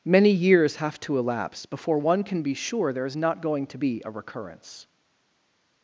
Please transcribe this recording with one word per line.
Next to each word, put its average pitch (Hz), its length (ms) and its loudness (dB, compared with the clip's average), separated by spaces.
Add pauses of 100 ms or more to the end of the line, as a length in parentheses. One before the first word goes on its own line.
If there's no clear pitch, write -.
Many 196 260 8
years 175 460 4
have 151 240 -6
to 143 160 -2
elapse 117 480 -4
before 156 340 -2
one 170 240 2
can 196 180 -4
be 143 120 -4
sure 160 400 -4
there 127 120 -4
is 135 120 -8
not 165 260 -2
going 151 260 -2
to 131 100 -16
be 127 280 -2
a 110 80 -10
recurrence. 104 760 -14 (960)